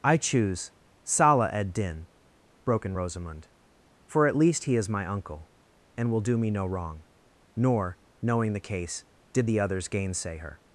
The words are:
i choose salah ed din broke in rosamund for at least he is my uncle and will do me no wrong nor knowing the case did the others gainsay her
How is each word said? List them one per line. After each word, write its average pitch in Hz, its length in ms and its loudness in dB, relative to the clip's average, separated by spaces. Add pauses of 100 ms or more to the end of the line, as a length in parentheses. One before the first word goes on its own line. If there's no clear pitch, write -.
i 151 140 4
choose 104 540 0 (320)
salah 147 480 4
ed 101 220 -2
din 85 340 -4 (580)
broke 113 200 0
in 95 100 -4
rosamund 87 560 -6 (560)
for 151 220 4
at 135 100 2
least 160 280 4
he 131 120 0
is 104 120 0
my 101 180 -2
uncle 82 440 -8 (460)
and 117 160 0
will 113 80 2
do 117 180 0
me 113 120 0
no 101 160 -2
wrong 85 380 -6 (520)
nor 110 420 2 (240)
knowing 113 320 0
the 101 60 -4
case 87 440 -8 (280)
did 120 160 2
the 110 120 2
others 95 300 0
gainsay 92 500 -4
her 78 220 -14 (160)